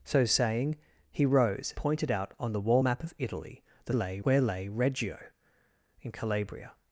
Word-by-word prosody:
So 135 -3 +3
saying, 120 +6 +2 0.3
he 145 - +2
rose 130 -7 +3
pointed 155 +1 -1
out 100 -1 -2
on 120 -2 -3
the 105 - -1
wall 115 +5 +4
map 130 +1 +1
of 165 - -8
Italy 125 -5 -7 0.2
the - - -3
lay 95 +1 -1
where 135 +4 +4
lay 95 -5 -1
Reggio, 125 0 -1 0.8
in - - -9
Calabria. 105 -2 -4
120 Hz, 165 wpm, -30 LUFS, 105-135 Hz, 0.8 s, wall